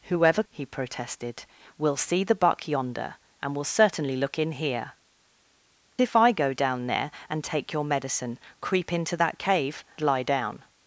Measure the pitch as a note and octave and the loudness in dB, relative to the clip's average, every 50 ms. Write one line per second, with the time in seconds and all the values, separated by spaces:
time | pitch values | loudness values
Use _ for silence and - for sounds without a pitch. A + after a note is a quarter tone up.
0 | - - F3 E3+ E3 D#3+ D#3+ - G#3+ _ _ - C#3 - - - C3 B2+ - - | -4 -2 2 4 6 6 4 4 -2 _ _ -12 -10 -8 -6 -6 -6 -6 -6 -8
1 | A#2+ - - _ A#2+ A#2+ A#2 - - _ _ - - - _ - D3+ D3+ C#3+ C#3 | -8 -8 -8 _ -8 -10 -10 -12 -18 _ _ -20 -20 -20 _ 0 0 0 0 0
2 | - - E3+ F#3 G3 F#3+ F#3 F#3 F3+ E3+ - - - - D3 C3+ C3 B2+ A#2+ A2+ | -2 0 0 0 2 2 2 4 4 4 4 2 -2 -2 -2 -2 -2 -2 -4 -6
3 | A2+ - - _ _ _ _ _ - C#3+ C#3+ C#3+ C#3+ - - - A3 G3+ - - | -8 -8 -10 _ _ _ _ _ -6 -6 -4 -4 -4 -2 4 4 4 4 4 -2
4 | D3+ C3+ C3 C3 C3+ C3+ - - D#3 D#3+ D3+ B2+ D#3+ C#3+ B2 A#2+ A#2 C3+ - _ | -4 -2 0 -2 -2 -2 0 -2 -2 -2 -2 -4 -4 -2 -2 -4 -6 -10 -16 _
5 | _ _ _ _ _ _ _ _ _ _ _ _ _ _ _ _ _ _ _ - | _ _ _ _ _ _ _ _ _ _ _ _ _ _ _ _ _ _ _ 0
6 | B3+ - - A3+ A3+ A#3+ G#3+ - C#3+ C3+ C3+ - C#3+ C3 B2+ B2 B2 B2 A2 G2+ | 0 4 6 6 6 6 6 4 0 0 2 0 0 0 0 -2 -2 -2 0 -2
7 | C3 D3+ - - - - E3 D#3 - - - D3+ - - - D3+ D3 D3 C#3+ C#3 | -2 -4 -8 -16 -10 -6 -6 -6 -4 -2 -4 -4 -4 -2 -4 -4 -2 0 -2 -2
8 | C#3 C3 - - B2+ A#2+ A#2 - - - - _ - - F#3+ F#3 - - F3 E3+ | -2 -4 -6 -4 -4 -6 -8 -10 -14 -20 -18 _ -4 -2 -2 -2 0 0 -2 -2
9 | E3 - F3 D#3 E3+ D#3+ - - - F#3+ G3 E3+ C3+ C#3 D#3 - - _ - - | -2 -2 0 0 0 0 0 -4 0 0 2 2 0 -2 -6 -10 -16 _ -8 -2
10 | D3+ D3 C3+ C3 B2+ C3 C#3 C3 A#2 G#2 - B2+ - _ _ _ _ | 0 2 2 2 0 0 0 0 0 -4 -6 -8 -18 _ _ _ _